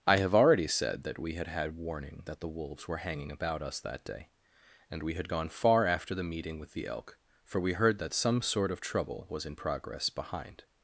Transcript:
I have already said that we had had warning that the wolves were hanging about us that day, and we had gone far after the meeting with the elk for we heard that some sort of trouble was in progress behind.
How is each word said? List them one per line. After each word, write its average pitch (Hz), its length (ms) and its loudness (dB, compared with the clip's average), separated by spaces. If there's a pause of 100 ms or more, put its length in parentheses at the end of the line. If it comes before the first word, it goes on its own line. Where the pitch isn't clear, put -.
I 98 100 8
have 92 160 4
already 110 340 8
said - 360 -2
that - 160 -6
we 82 140 -4
had 82 140 -4
had 80 300 -4
warning 80 480 -6
that 80 140 -8
the 85 80 -6
wolves 80 400 -8
were 82 100 -2
hanging 73 340 -6
about 78 320 -4
us 69 180 -6
that 58 240 -8
day, - 240 -10 (640)
and 82 140 -6
we 80 100 -2
had 85 160 -4
gone 80 220 -2
far 113 360 6
after 87 280 0
the 92 100 -2
meeting 80 360 -4
with 73 140 -12
the - 120 -4
elk - 320 -8 (300)
for 95 140 0
we 90 120 2
heard 107 240 4
that 78 160 -6
some 120 300 2
sort 98 300 0
of 87 100 -6
trouble - 480 -4
was 78 160 -6
in 73 100 -8
progress - 540 -4
behind. - 560 -8 (180)